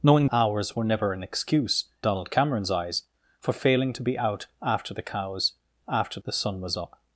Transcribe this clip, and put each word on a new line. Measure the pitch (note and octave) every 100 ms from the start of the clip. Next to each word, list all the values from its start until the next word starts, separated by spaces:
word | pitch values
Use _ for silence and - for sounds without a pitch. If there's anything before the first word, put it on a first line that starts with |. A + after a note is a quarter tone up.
knowing | C#3+ D3 C#3+
hours | A#2+ A2+ G#2 G2
were | -
never | A2+ A2 G2+
an | F#2
excuse, | F2+ - - D#3 A#2 - - _
Donald | A2 F#2+ F2+
Cameron's | - D3 A#2+ G2
eyes, | F2+ F2 F2 _ _ _ _
for | -
failing | - C3+ C3 C3
to | A#2+
be | A#2+ B2
out | A#2 G2+ - _
after | C3+ A2 -
the | G#2
cows | - G#2 G2 F#2+ - _ _ _ -
after | A#2+ G#2 -
the | -
sun | - G#3+ F#2+
was | F#2 F2
up. | E2+ _ _